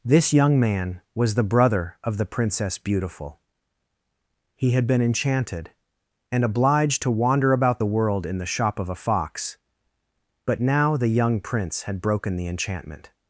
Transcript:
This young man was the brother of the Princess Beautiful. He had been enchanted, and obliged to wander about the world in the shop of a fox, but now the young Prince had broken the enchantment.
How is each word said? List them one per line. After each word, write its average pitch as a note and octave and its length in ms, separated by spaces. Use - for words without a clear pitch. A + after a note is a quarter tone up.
This D3+ 300
young C#3+ 260
man F#2+ 420
was A2 220
the A#2+ 80
brother G#2 600
of A2 140
the G#2 80
Princess G#2+ 540
Beautiful. F2+ 600
He B2+ 160
had B2 160
been B2 140
enchanted, A#2+ 720
and B2 140
obliged C3+ 560
to C3 100
wander C3 400
about B2+ 300
the G#2+ 80
world G#2 400
in F#2 100
the F2+ 80
shop G#2+ 340
of F2+ 120
a F2+ 40
fox, - 600
but A#2+ 160
now D3 380
the A#2+ 100
young A2+ 320
Prince F#2+ 440
had G2 180
broken G#2 340
the F2 100
enchantment. E2+ 680